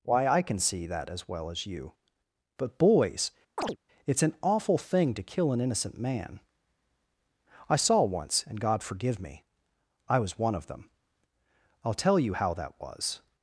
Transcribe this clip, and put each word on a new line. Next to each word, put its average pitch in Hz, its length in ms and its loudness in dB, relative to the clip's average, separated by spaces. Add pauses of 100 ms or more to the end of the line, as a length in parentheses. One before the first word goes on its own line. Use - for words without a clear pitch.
Why, 123 240 2
I 151 140 4
can 123 180 -2
see 87 280 -2
that 85 220 -6
as 90 180 -10
well 82 220 -6
as 87 160 -6
you. 85 280 -8 (640)
But, - 220 -4
boys! 165 500 4 (760)
it's 139 160 2
an 156 220 2
awful 202 340 2
thing 160 380 0
to 101 80 -6
kill 160 280 0
an 120 100 0
innocent 120 360 -2
man! 113 420 -6 (1300)
I 151 100 4
saw 220 260 4
once, 87 440 0
and 107 140 -6
God 107 220 2
forgive 117 360 -4
me! 76 260 -14 (600)
I 127 120 2
was 98 180 -2
one 113 160 0
of 87 140 -6
them. - 240 -14 (920)
I'll 113 120 0
tell 196 240 4
you 110 160 0
how 90 220 -2
that 80 260 -10
was. - 400 -8 (200)